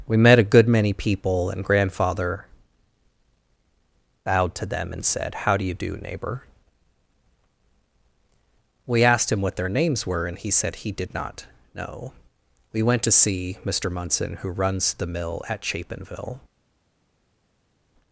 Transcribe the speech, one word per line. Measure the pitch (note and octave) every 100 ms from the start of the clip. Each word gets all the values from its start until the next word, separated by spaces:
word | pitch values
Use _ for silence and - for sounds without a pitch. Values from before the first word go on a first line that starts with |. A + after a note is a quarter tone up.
| -
We | A2
met | A#2 A#2+
a |
good | G#2 A#2+ A2+
many | A2+ G#2
people | G2 A2 G2 G2 F#2 F2+
and | F#2+
Grandfather | G2 G2+ G2 - F2+ F2+ F2+ F2+ - - _ _ _ _ _ _ _ _ _ _ _ _ _ _ _ _
bowed | - F#2+ F2+
to | -
them | F#2+ E2 F2
and | E2+
said, | F2 - -
"How | - - G2
do |
you | F#2+
do, | F2+ F#2 E2+
neighbor?" | F2+ F#2 - C3 - _ _ _ _ _ _ _ _ _ _ _ _ _ _ _ _ _ _ _ _ _ _ _
We | - A#2+
asked | A#2+ A#2+ -
him | G2+
what | F#2+
their | - F#2
names | A2+ E3+ B2+ -
were | F2
and | E2+ F2
he | G#2
said | - G2 -
he | G#2+
did | F#2+ F#2
not | D#2+ C#2+ - - _ _
know. | - F2+ - C3 - _ _ _ _ _
We | A2+
went | A2+ B2
to | -
see | - G#2+ F#2+ F2+ -
Mister | G2+ - F#2
Munson, | F2+ F2+ - F#2 F2
who | G2
runs | F2 F#2+ F#2+ -
the | - F2
mill | E2+ E2+ E2 -
at | G#2
Chapinville. | - - F2 F#2 F#2+ F#2 - C3 - _ _ _ _ _ _ _ _ _ _ _ _ _ _ _ _